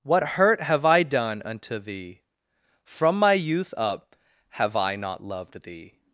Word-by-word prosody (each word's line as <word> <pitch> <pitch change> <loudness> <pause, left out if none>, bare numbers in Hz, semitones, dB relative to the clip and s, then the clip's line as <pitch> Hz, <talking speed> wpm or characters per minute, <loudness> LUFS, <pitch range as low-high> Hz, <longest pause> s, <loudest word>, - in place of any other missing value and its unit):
What 170 +6 +1
hurt 200 +2 +4
have 155 -2 0
I 165 +2 +6
done 115 -8 -3
unto 110 +1 -8
thee? 95 -4 -13 0.6
From 165 +5 0
my 205 -1 +6
youth 175 0 -2
up 110 - -5 0.3
have - - -3
I 95 +1 -1
not 95 -3 -8
loved 95 -2 -12
thee? 85 -2 -18
135 Hz, 155 wpm, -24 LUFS, -, 0.6 s, I